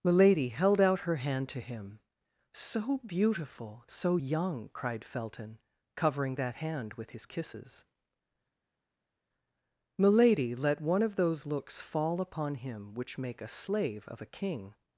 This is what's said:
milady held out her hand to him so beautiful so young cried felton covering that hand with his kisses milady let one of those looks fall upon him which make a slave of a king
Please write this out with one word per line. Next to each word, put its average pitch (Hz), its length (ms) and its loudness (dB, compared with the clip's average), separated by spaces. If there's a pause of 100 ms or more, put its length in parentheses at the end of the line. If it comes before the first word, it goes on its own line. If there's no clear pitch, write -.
milady 175 460 6
held 185 320 4
out 190 200 4
her 170 160 0
hand 135 320 0
to 127 120 -6
him 110 380 -10 (540)
so 247 520 -4
beautiful 165 840 -2
so 175 300 0
young 151 580 -2
cried 117 300 -4
felton 113 560 -8 (380)
covering 139 400 0
that 123 200 -2
hand 147 380 -6
with 110 160 -10
his - 160 -14
kisses - 580 -10 (2250)
milady 202 580 6
let 147 260 0
one 175 220 2
of 208 140 -2
those 165 280 0
looks 143 360 -6
fall 160 400 -2
upon 147 340 -4
him 107 400 -10
which 123 240 -8
make 127 220 -8
a 110 80 -10
slave 156 580 -4
of - 140 -12
a - 120 -12
king 113 420 -6 (220)